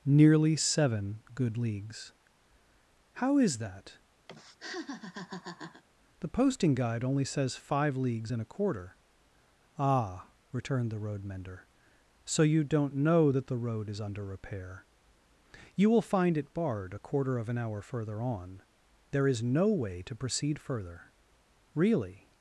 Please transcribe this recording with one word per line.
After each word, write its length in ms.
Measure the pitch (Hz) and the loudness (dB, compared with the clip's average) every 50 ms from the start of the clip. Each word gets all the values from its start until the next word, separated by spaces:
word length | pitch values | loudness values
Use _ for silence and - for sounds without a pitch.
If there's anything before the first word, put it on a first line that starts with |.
| _ | _
"Nearly 500 | 139 139 147 151 156 156 156 156 156 160 | 6 8 10 10 10 8 6 4 2 2
seven 640 | 143 - - - 160 151 127 113 104 98 101 104 110 _ - 117 | 0 0 0 2 2 2 2 2 -2 -4 -6 -8 -10 _ -16 -4
good 220 | - 127 117 107 | -4 -2 -2 -2
leagues." 540 | 117 117 113 104 101 101 110 107 - - - _ _ _ _ _ _ _ _ _ _ _ _ _ _ _ _ _ _ _ _ _ | -2 -4 -4 -4 -6 -8 -12 -14 -14 -16 -18 _ _ _ _ _ _ _ _ _ _ _ _ _ _ _ _ _ _ _ _ _
"How 240 | - 247 269 285 | -4 0 2 4
is 220 | 285 254 196 131 107 | 4 4 4 2 -2
that? 400 | 113 98 92 95 - - - - _ _ _ _ _ - - - - - - _ - - - 359 285 - 262 180 - 190 - 202 180 - 190 185 - 180 160 - 156 156 - - _ _ _ _ _ _ _ _ | -8 -10 -12 -14 -20 -20 -20 -20 _ _ _ _ _ -20 -20 -20 -20 -20 -20 _ -16 -12 -10 -10 -10 -10 -12 -12 -12 -14 -12 -12 -12 -12 -12 -12 -12 -14 -14 -14 -16 -18 -18 -20 _ _ _ _ _ _ _ _
the 80 | - 151 | -10 -4
posting 460 | - - 262 277 254 - 202 160 135 | 0 2 2 2 2 4 4 4 4
guide 280 | 123 127 117 117 117 | 2 0 -2 -2 -2
only 220 | 117 127 139 139 135 | -2 0 0 0 0
says 320 | - - 147 135 127 - | -2 -2 -2 -2 -2 -4
five 400 | - - - 151 143 147 151 131 | -8 -4 -2 0 0 0 0 0
leagues 360 | 131 131 123 117 113 113 110 | 0 -2 -2 -2 -4 -4 -4
and 100 | 127 113 | -6 -6
a 40 | 110 | -6
quarter." 520 | _ - - 202 202 143 95 90 95 - _ _ _ _ _ _ _ _ _ _ _ _ _ _ _ _ - | _ -6 -2 -2 -2 -2 -4 -8 -14 -20 _ _ _ _ _ _ _ _ _ _ _ _ _ _ _ _ -2
"Ah!" 500 | 143 139 135 127 113 95 90 95 - - _ _ _ _ | 0 2 2 2 0 -2 -8 -12 -16 -20 _ _ _ _
returned 400 | - 127 - - 143 127 120 113 | -10 -8 -4 -2 -2 -2 -2 -2
the 80 | 110 107 | -4 -6
road 260 | 107 107 104 101 98 | -6 -6 -6 -8 -8
mender, 420 | 98 95 95 90 92 92 87 - _ _ _ _ _ _ _ _ _ _ _ _ | -8 -10 -10 -12 -12 -14 -16 -20 _ _ _ _ _ _ _ _ _ _ _ _
"so 200 | - - - 160 | -4 2 2 4
you 200 | 156 151 160 151 | 4 4 2 2
don't 300 | 131 156 147 147 135 139 | 2 0 0 0 0 0
know 380 | 135 143 160 170 170 156 143 | 0 2 4 4 6 6 4
that 180 | 127 135 127 | 4 2 -2
the 80 | - 131 | -2 -6
road 320 | 120 120 120 113 110 107 | -4 -4 -4 -4 -6 -6
is 140 | 104 104 101 | -6 -8 -8
under 240 | 110 104 101 101 101 | -8 -8 -8 -8 -8
repair? 600 | 98 95 - - - 107 98 92 90 92 95 _ _ _ _ _ _ _ _ _ _ _ _ _ _ - - - - _ | -10 -10 -12 -12 -12 -10 -10 -10 -12 -16 -18 _ _ _ _ _ _ _ _ _ _ _ _ _ _ -20 -20 -20 -8 _
You 160 | - 196 214 | 4 6 6
will 120 | 233 226 | 6 4
find 340 | 175 - - 190 180 175 165 | 4 2 2 4 4 4 2
it 180 | 151 143 - | 2 -2 -4
barred 420 | _ 170 170 147 113 104 95 90 101 | _ -2 -2 -2 -2 -4 -6 -8 -10
a 60 | 101 | -12
quarter 380 | - - - 139 135 131 131 120 | -6 -2 0 0 2 2 0 -2
of 100 | 110 107 | -2 -2
an 100 | 120 120 | -4 -2
hour 220 | 117 113 107 104 | -2 -4 -6 -8
further 400 | - - - 120 110 107 107 104 | -8 -8 -8 -6 -6 -6 -6 -4
on; 440 | 117 127 120 95 90 92 92 98 - _ _ _ _ _ _ _ _ _ | -4 -4 -4 -6 -8 -12 -16 -18 -20 _ _ _ _ _ _ _ _ _
there 160 | - 139 139 139 | 0 2 2 2
is 160 | 131 110 117 | 2 2 0
no 260 | 120 127 156 190 220 | 2 2 4 4 4
way 320 | 220 170 117 98 90 90 | 2 0 -2 -4 -6 -8
to 140 | 90 - 117 | -10 -10 -10
proceed 420 | - 131 120 - - 143 147 151 - | -8 -6 -4 -4 -2 -2 -2 -4 -4
further." 540 | - - 139 110 95 87 85 87 - - _ _ _ _ _ _ _ _ _ _ _ _ _ | -6 -6 -6 -6 -6 -10 -14 -18 -20 -20 _ _ _ _ _ _ _ _ _ _ _ _ _
"Really?" 520 | 147 175 220 226 156 101 90 95 95 _ _ _ _ | 2 4 4 4 2 0 -4 -10 -18 _ _ _ _